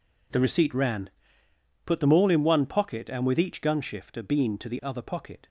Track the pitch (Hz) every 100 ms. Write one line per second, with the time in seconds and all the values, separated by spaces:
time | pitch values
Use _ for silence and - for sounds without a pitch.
0 | _ _ _ 131 127 - 147 127 135 107
1 | 98 _ _ _ _ _ _ _ - 170
2 | 139 160 196 165 151 156 139 - 196 113
3 | 110 127 127 131 185 - 151 151 - 98
4 | - - 101 147 123 104 117 120 139 123
5 | - 170 - - _